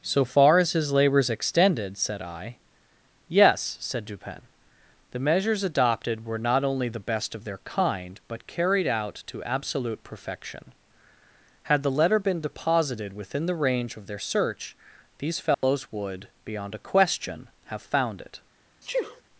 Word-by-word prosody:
"So 140 -1 +2
far 140 +6 +7
as 180 -2 +4
his 155 -4 0
labors 140 -1 +5
extended?" 115 - +2
said 100 -1 -2
I. 85 +8 -10 0.7
"Yes," - - +5
said 120 - -4
Dupin. 105 -3 -11 0.7
"The 125 - -6
measures 190 - +1
adopted 120 - 0
were 115 0 -4
not 120 +4 +2
only 135 -3 -1
the 115 0 -8
best 110 +1 -3
of 110 - -11
their 100 -3 -8
kind, 90 +1 -2
but 115 0 -10
carried 185 +1 +1
out 105 -2 -2
to - - -9
absolute 130 -2 -3
perfection. - - -11 0.9
Had 145 -1 +2
the 140 - +1
letter 160 +10 +4
been 195 -5 -1
deposited 150 -9 -1
within 105 - -5
the 180 0 -1
range 125 -6 0
of 105 -3 -15
their 105 -1 -8
search, - - -2 0.4
these 160 +3 -3
fellows 135 +1 0
would, 100 -2 -7 0.2
beyond 105 -1 -7
a 110 - -11
question, 195 -1 +1
have - - -9
found - - -1
it." - - -16
125 Hz, 150 wpm, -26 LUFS, 110-155 Hz, 0.9 s, far